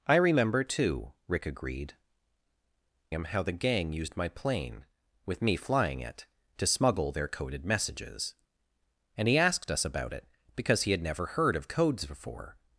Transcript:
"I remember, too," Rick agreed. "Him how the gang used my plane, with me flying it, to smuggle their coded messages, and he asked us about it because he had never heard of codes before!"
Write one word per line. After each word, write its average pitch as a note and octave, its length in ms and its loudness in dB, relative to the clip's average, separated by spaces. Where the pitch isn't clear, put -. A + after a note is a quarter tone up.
"I D3 80 8
remember, C3+ 480 6
too," D2 500 0
Rick F2 180 0
agreed. C#2 500 -6
"Him D#2+ 100 -4
how F#2 180 -2
the F2 120 -2
gang F2 400 0
used D#2+ 240 -6
my F2 100 -2
plane, D2 580 -6
with F2+ 160 -4
me A2 140 4
flying E2+ 460 0
it, - 240 -12
to F#2+ 100 0
smuggle F#2 460 2
their D2 160 -2
coded C#2 340 -8
messages, - 720 -4
and A2+ 140 2
he C3 80 6
asked F3 340 0
us - 140 -2
about C2 280 -4
it - 140 -12
because A#2+ 260 2
he G2+ 80 0
had F2+ 100 2
never E2 240 -2
heard C#3 300 2
of D2+ 140 -4
codes D#3 360 0
before!" - 520 -12